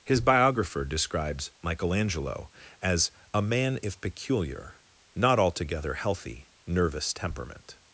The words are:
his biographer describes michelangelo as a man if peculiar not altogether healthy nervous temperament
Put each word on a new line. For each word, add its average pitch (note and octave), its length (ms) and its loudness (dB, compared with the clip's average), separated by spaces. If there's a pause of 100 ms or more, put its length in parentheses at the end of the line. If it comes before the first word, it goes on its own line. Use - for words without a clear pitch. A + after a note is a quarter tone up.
his B2+ 180 2
biographer B2+ 600 4
describes D2+ 680 -2 (100)
michelangelo E2+ 880 -2 (320)
as F2+ 300 0 (220)
a G#2 80 4
man B2 400 0
if G#2 180 -6
peculiar F2+ 760 -4 (380)
not B2 240 4
altogether D#2 560 0
healthy C2 540 -6 (180)
nervous E2+ 460 0
temperament - 680 -10 (140)